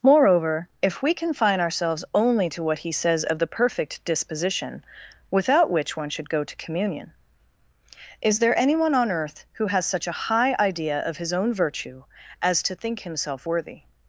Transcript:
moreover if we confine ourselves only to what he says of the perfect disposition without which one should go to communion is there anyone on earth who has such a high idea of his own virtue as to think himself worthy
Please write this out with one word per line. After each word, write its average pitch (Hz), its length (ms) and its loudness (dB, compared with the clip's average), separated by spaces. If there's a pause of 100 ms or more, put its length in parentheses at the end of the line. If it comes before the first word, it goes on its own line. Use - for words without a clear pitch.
moreover 175 640 6 (140)
if 196 220 0
we 302 100 2
confine 226 460 0
ourselves 165 520 -2
only 220 380 2
to 165 140 -6
what 156 160 0
he 165 120 -6
says 165 320 0
of 160 140 -2
the 160 80 0
perfect - 580 -2
disposition 156 800 -4 (460)
without 262 400 4
which 160 260 0
one 147 140 -6
should 147 180 -8
go 151 160 -2
to - 120 -10
communion 165 580 -6 (1040)
is 214 200 0
there 233 180 4
anyone 311 380 2
on 240 160 2
earth 156 420 -4
who 214 140 -2
has 185 180 0
such - 220 -4
a 175 40 -6
high 233 480 0
idea 165 480 0
of 160 100 -6
his 165 160 -6
own 208 200 0
virtue 143 500 -4 (380)
as 180 220 0
to - 100 -4
think 226 280 -6
himself 156 460 -6
worthy 165 380 -4 (240)